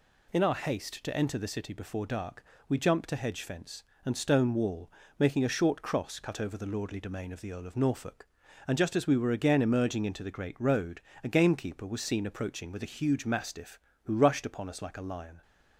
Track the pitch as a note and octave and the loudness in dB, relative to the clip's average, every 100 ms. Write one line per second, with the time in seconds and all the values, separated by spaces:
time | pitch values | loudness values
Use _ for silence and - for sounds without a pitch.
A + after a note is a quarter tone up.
0 | _ _ _ F3 F#3 - D#3 A2 - - | _ _ _ 2 2 2 -2 -4 -6 -8
1 | - - D3 A2+ G#2 - - G2 - A2 | -4 0 0 0 -4 -6 -8 -12 -6 -6
2 | G#2 A#2 F2+ - _ - _ C#3 F3 E3 | -4 -4 -6 -12 _ -20 _ 2 4 2
3 | - C#3+ B2+ G2 - E2+ - - _ _ | 0 -4 -4 -6 -10 -12 -12 -18 _ _
4 | C3 A#2+ - C#3 B2 A#2 G#2+ E2+ F2 - | -6 -4 4 4 6 2 0 -2 -12 -20
5 | - _ C#3+ C#3 B2+ - E3 - - B2 | -20 _ 4 4 0 4 2 2 -2 -2
6 | F2 - - G#2 G#2 G2+ G2 G#2 G2+ G2 | -2 -10 -10 -6 -6 -6 -4 -4 -4 -8
7 | G2 F#2+ F#2 F2+ G2+ F2+ F2+ A#2+ C3 A#2+ | -8 -8 -8 -8 -8 -8 -6 2 2 2
8 | - - - _ _ - - C3 F3 F3+ | -8 -16 -20 _ _ -12 -2 2 2 2
9 | D#3 C3 A#2+ A#2 D3 D3 A2+ B2 A#2+ A2+ | 4 4 4 4 4 6 6 4 2 2
10 | G#2+ F#2+ G2 F#2+ F#2 - B2 C3 E2+ E2+ | -2 -4 -8 -6 -8 -2 2 2 0 -10
11 | - - A#2+ D#3 E3+ D#3 F2+ - G2 A#2 | -18 -10 0 4 6 4 -2 -8 -8 -6
12 | - A2+ G2+ - G#2+ - E2+ G2 A#2+ - | -2 0 -2 -4 -6 -6 -10 -8 -10 -2
13 | D3+ C#3 A2 A2+ - - - - _ _ | 0 2 2 -2 -2 -12 -16 -20 _ _
14 | - A2 C#3+ C3+ - - F#2+ - F#2 - | -4 6 6 6 -8 -8 -10 -8 -10 -8
15 | F#2+ F2+ E2 E2 _ _ _ | -8 -8 -10 -18 _ _ _